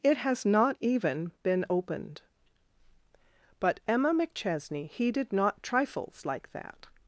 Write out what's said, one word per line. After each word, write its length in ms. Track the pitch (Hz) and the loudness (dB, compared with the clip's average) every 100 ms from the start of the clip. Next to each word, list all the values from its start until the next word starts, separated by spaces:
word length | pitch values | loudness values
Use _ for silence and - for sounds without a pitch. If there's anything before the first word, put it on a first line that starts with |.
It 140 | 277 285 | 4 2
has 280 | 269 247 | 0 0
not 320 | 202 214 254 - | 4 4 4 0
even 520 | 233 254 165 139 170 _ | 0 0 0 -2 -6 _
been 220 | 185 185 - | 0 0 2
opened. 520 | 180 180 160 - 151 _ _ _ _ _ _ - _ _ _ _ _ _ _ | -2 -2 -8 -8 -16 _ _ _ _ _ _ -20 _ _ _ _ _ _ _
But 220 | 185 - - | 0 0 0
Emma 260 | 240 285 | 2 2
McChesney 760 | 330 330 - 196 160 - 147 151 | 2 0 -4 -2 -2 -4 -8 -8
heeded 440 | - 240 254 269 | -2 0 0 -2
not 300 | 190 196 - | 0 0 0
trifles 640 | - 247 285 - - - | -2 -2 -2 -6 -10 -10
like 260 | 147 135 - | -8 -8 -10
that. 340 | - - - - _ | -14 -14 -18 -20 _